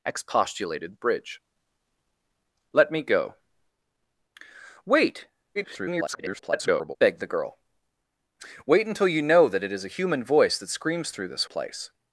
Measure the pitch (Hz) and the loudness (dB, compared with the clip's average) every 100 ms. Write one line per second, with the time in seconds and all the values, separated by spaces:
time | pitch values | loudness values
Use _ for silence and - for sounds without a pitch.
0 | - - - 117 98 - 92 78 85 101 | -8 -8 0 0 0 -4 -6 -6 -8 -4
1 | 117 98 - - _ _ _ _ _ _ | -2 -2 -4 -18 _ _ _ _ _ _
2 | _ _ _ _ _ _ _ 143 151 156 | _ _ _ _ _ _ _ 2 2 0
3 | 135 95 53 _ _ _ _ _ _ _ | 0 0 0 _ _ _ _ _ _ _
4 | _ _ _ - - - - - - 285 | _ _ _ -20 -20 -20 -20 -20 0 2
5 | 262 - - _ _ 202 202 - 92 175 | 2 -2 -20 _ _ -10 -8 -8 -4 -4
6 | 76 - 90 98 - - - 82 80 82 | -4 -6 -10 -10 -4 -2 0 0 -2 2
7 | 107 90 95 85 65 _ _ _ _ _ | 2 2 -6 -4 -6 _ _ _ _ _
8 | _ _ _ _ - - - 180 220 208 | _ _ _ _ -20 -14 2 2 2 0
9 | 190 156 147 170 139 95 98 98 95 - | 0 2 4 6 6 2 -4 -6 -8 -4
10 | 185 147 117 147 98 - 98 - 160 170 | -2 -2 2 4 4 2 -6 -6 -4 -6
11 | 156 - 92 67 - - 62 - - _ | -8 -8 -8 -6 -6 -6 -8 -10 -16 _
12 | _ | _